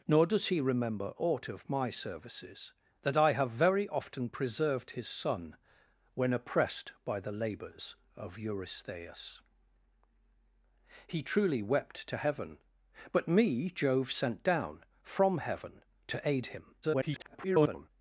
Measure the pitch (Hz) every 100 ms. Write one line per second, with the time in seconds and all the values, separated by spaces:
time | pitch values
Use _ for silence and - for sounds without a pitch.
0 | - 151 165 208 - 175 131 123 117 104
1 | 101 - 170 135 - 95 - 139 127 -
2 | 110 85 120 - 92 98 - _ _ _
3 | 151 147 156 127 131 117 175 196 202 143
4 | - - 120 - 131 107 156 131 - 127
5 | 110 - 160 104 82 - _ _ _ _
6 | _ - 127 123 - 175 117 - - -
7 | - 101 95 104 113 98 90 - - -
8 | _ - 98 92 110 101 92 - - 90
9 | 85 - - - _ _ _ _ _ _
10 | _ _ _ _ _ _ _ _ _ -
11 | - 165 131 208 196 131 101 139 - -
12 | - 113 151 - 85 76 _ _ _ -
13 | - 180 - 180 233 120 175 - 139 131
14 | 131 - 131 107 - 170 82 76 - _
15 | - - 190 175 123 92 87 - _ _
16 | - 135 151 135 - 98 - _ 156 139
17 | 143 139 - - 190 180 147 78 78 _